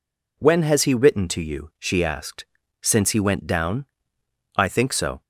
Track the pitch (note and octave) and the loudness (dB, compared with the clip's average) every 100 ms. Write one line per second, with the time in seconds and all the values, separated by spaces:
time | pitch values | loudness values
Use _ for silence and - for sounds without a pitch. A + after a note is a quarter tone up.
0 | _ _ _ _ C#3+ E3+ D#3 D3 - B2 | _ _ _ _ 2 4 2 2 2 4
1 | C#3 G2+ F2 - D#2 C#2+ E2 _ - F#2 | 4 4 -4 -4 -6 -8 -10 _ -2 0
2 | E2 C#2 - - - _ _ _ - A2+ | 0 -4 -12 -16 -20 _ _ _ 0 0
3 | G2 A2 G2+ F#2+ D#2 F2 E2 A#2 - _ | 2 0 0 -2 -2 -2 -2 -4 -8 _
4 | _ _ _ _ _ - F#2+ - C3 - | _ _ _ _ _ -2 0 0 -2 -2
5 | D2+ C#2 | -4 -6